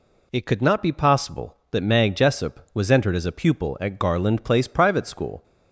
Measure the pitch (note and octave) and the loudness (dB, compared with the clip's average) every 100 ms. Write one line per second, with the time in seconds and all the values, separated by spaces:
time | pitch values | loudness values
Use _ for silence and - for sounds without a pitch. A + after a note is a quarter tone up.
0 | _ _ _ B2 - G#2+ C3+ G#3 F3 C#3+ | _ _ _ -6 -2 0 2 2 -2 0
1 | D3 C#3 - C2+ - _ _ G#2+ G2 A#2 | 2 2 0 -10 -12 _ _ -4 2 2
2 | G#2+ F#2 C3+ - D#2 - _ G#2+ G2 C3 | 2 2 0 2 -6 -8 _ -4 2 2
3 | G2+ F2 F2 - E3+ C#3 D#2+ C2 G2+ F#2+ | 2 -2 -4 0 0 0 -4 -4 -6 -2
4 | F#2 F2 G2+ A2+ - A#2+ B2+ - F#3 E3+ | 0 0 0 -2 0 0 0 0 2 2
5 | - - B1+ G1+ _ _ _ | -6 -8 -10 -10 _ _ _